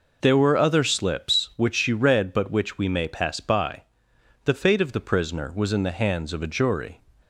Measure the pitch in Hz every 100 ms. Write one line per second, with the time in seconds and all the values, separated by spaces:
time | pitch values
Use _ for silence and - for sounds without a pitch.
0 | _ _ 135 135 143 147 151 156 131 -
1 | 95 73 - - - - 113 - 123 110
2 | 139 123 92 104 98 107 101 - 95 90
3 | 80 - 82 - - 107 76 - _ _
4 | _ _ _ _ - 131 190 202 160 113
5 | - 95 80 82 71 90 104 104 92 85
6 | 107 87 80 82 80 - 131 87 55 -
7 | _ _